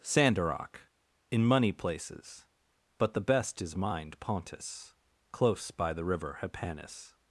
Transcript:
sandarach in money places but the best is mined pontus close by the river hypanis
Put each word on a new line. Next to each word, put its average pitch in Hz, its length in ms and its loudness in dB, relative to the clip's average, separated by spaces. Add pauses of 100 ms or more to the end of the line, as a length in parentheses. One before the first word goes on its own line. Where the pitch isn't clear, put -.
sandarach 95 760 2 (520)
in 113 160 4
money 120 260 6
places - 760 -8 (500)
but 110 160 2
the 107 80 0
best 127 400 0
is 80 140 -6
mined 82 440 -4
pontus - 760 -6 (360)
close - 400 2
by 82 220 -2
the 82 100 -4
river 80 380 -2
hypanis - 720 -10 (160)